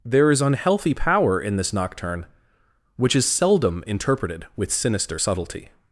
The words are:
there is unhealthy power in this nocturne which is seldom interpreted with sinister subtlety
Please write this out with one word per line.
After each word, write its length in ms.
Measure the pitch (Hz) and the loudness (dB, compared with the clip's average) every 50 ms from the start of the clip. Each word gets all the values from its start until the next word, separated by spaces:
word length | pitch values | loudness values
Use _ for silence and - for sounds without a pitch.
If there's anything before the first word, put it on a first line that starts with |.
| _ | _
there 280 | 120 120 139 147 151 | 2 4 4 6 6
is 100 | 147 135 | 4 4
unhealthy 520 | 139 139 139 - - 180 196 202 - 165 135 | 2 2 0 2 2 0 0 2 2 -2 0
power 460 | - - 160 180 208 180 107 92 87 | 2 2 2 2 2 2 2 2 0
in 180 | - 104 101 | 0 -2 -2
this 160 | 98 90 - 104 | 0 -2 -2 -2
nocturne 520 | 98 92 92 - - - 87 87 87 90 - _ _ _ _ _ _ _ _ _ _ _ _ _ | -2 -4 -4 -6 -8 -8 -6 -6 -8 -10 -14 _ _ _ _ _ _ _ _ _ _ _ _ _
which 200 | - 123 127 - | -2 0 2 2
is 100 | 135 123 | 2 0
seldom 580 | - - - 180 185 208 185 - 92 85 87 - | 0 0 0 2 4 4 4 2 0 0 -2 -4
interpreted 600 | - 104 98 - - 135 131 - 85 85 82 - - _ | -4 -4 -2 0 -2 -2 -2 -2 -8 -8 -10 -14 -14 _
with 160 | - 98 - | -6 -4 -4
sinister 480 | - - - 123 107 95 - - 82 80 | -4 -2 -2 -2 -2 -2 -4 -6 -6 -4
subtlety 520 | - 104 95 90 85 - - - - - _ _ _ _ | -2 -2 -2 -2 -4 -8 -10 -14 -14 -16 _ _ _ _